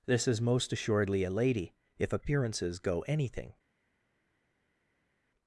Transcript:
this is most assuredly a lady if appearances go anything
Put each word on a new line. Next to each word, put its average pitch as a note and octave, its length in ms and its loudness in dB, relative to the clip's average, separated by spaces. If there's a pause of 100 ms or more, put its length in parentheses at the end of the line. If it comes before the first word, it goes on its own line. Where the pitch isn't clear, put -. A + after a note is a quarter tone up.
this B2 220 2
is A2+ 140 2
most B2 320 2
assuredly G2 500 2
a F2+ 60 -2
lady A2 440 0 (240)
if - 140 -2
appearances G#2+ 680 -2
go F2 220 -2
anything C3 520 -4 (1900)